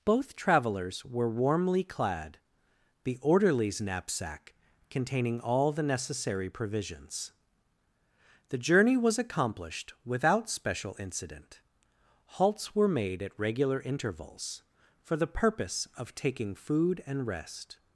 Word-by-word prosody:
Both 230 +7 +2
travelers 105 - +2
were 120 -3 -1
warmly 160 +11 +3
clad, 80 - -4 0.6
the 125 -1 -4
orderly's 150 - +4
knapsack 95 -4 -5 0.3
containing 125 -3 -1
all 130 +5 +3
the 160 +1 -2
necessary 130 -8 -1
provisions. 100 -10 -6 1.2
The 135 - -3
journey 195 - +7
was 230 -2 +3
accomplished 105 - -3
without 160 - +3
special 100 - -3
incident; 90 -6 -9 0.8
halts 200 +2 +2
were 210 0 +5
made 100 - -1
at 100 0 -8
regular 135 +6 +1
intervals, 115 - -6 0.4
for 165 - -1
the 165 +1 +1
purpose 220 -1 0
of 125 -3 -10
taking 120 -8 -3
food 165 - +1
and 135 -3 -4
rest. 90 -8 -8
125 Hz, 115 wpm, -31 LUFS, 100-165 Hz, 1.2 s, journey